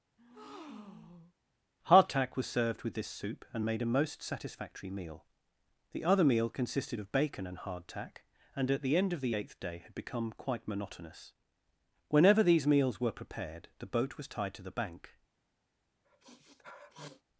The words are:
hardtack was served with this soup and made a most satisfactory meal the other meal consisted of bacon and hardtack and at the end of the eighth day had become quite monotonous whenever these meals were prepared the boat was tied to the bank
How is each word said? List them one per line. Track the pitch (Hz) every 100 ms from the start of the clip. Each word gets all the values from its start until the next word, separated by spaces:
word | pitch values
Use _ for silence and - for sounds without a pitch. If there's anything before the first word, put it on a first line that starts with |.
| _ _ 240 240 415 415 302 208 202 170 165 175 165 _ _ _ _ _ -
hardtack | 180 185 139 131 -
was | 117
served | 120 117 113
with | 113
this | 110 101
soup | - 101 - -
and | 120
made | 113 113
a | 117
most | 127 156 -
satisfactory | - 139 139 - 95 - 95
meal | 98 85 80 _ _ _ _ _ _ _
the | 139
other | 151 196
meal | 156 117 117
consisted | - 123 139 - 110
of | 101
bacon | 135 147 - 92
and | 92
hardtack | 101 90 - 104 117 - _ _ _ -
and | 131
at | 135
the | 135 160
end | 196
of | 165
the | 127
eighth | 107 131 -
day | 92 85
had | -
become | - - 120 113 -
quite | - 120
monotonous | - 101 101 - 82 - - _ _ _ _ _ _ _ _
whenever | 151 180 208
these | 175 170
meals | 139 143 131 110
were | 120
prepared | - - - 85 82 - _
the |
boat | 98 117 135 -
was | 139
tied | - 98
to | -
the | 90
bank | - 101 85 - _ _ _ _ _ _ _ _ _ _ _ 262 240 _ 277 - - - - 147 - _